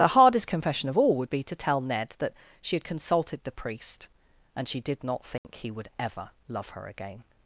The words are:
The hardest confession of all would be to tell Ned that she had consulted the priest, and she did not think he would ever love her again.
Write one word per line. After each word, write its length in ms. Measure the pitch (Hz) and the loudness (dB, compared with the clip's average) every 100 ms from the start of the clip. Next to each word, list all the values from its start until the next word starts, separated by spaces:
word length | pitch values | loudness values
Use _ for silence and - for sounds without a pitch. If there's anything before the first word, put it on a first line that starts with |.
The 160 | 170 262 | 6 8
hardest 300 | 254 240 - | 8 8 0
confession 420 | 165 156 139 135 | 0 0 -2 0
of 80 | 151 | 4
all 180 | 277 131 | 4 4
would 120 | 127 | 0
be 140 | 139 | -4
to 120 | - | -4
tell 240 | 175 - 139 | -4 0 0
Ned 360 | 131 113 113 - | 0 -2 -4 -4
that 160 | 135 - - _ | -6 -6 -20 _
she 160 | - | -4
had 80 | 170 | -4
consulted 600 | - 160 - 170 160 147 | -4 -4 2 2 0 -8
the 80 | - | -10
priest, 560 | - 120 110 - - - _ _ _ _ | -8 -8 -4 -4 -4 -8 _ _ _ _
and 120 | - 131 | -8 -4
she 140 | 131 | -4
did 220 | 117 143 | -4 -4
not 200 | 127 123 | -4 -6
think 300 | - 135 - | -6 -10 -10
he 160 | - 117 | -12 -10
would 200 | 110 104 - | -10 -12 -6
ever 320 | 120 - 95 _ - | -6 -6 -14 _ -10
love 220 | 110 - | -10 -8
her 180 | 95 98 | -12 -14
again. 360 | 101 98 101 - _ | -12 -14 -14 -20 _